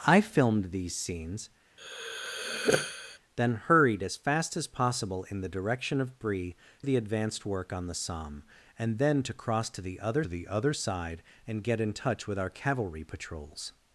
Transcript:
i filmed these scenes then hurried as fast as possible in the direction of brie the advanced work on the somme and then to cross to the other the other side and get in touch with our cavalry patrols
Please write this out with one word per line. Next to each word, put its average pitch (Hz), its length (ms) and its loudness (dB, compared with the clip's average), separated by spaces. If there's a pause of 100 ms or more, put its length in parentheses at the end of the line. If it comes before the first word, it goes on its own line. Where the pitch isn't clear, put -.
i 170 120 10
filmed 113 520 4
these 90 260 -4
scenes 85 540 -6 (1800)
then 120 180 4
hurried 117 480 6
as 92 140 -4
fast 156 400 0
as 151 100 -4
possible 110 640 0
in 101 100 -4
the 92 80 -4
direction 107 520 0
of 127 180 -4
brie 92 380 -2 (240)
the 139 140 2
advanced 110 500 0
work 98 280 -2
on 90 160 -4
the 82 60 -6
somme 78 500 -6 (340)
and 113 200 0
then 143 260 4
to 117 80 -6
cross 110 380 -2
to - 100 -10
the 92 180 -8
other 113 280 0
the 85 200 -6
other 107 260 0
side 87 520 -4 (220)
and 110 160 -4
get 113 200 0
in 107 120 0
touch - 320 -2
with 98 140 -2
our 92 120 -2
cavalry 101 520 -2
patrols - 720 -12 (220)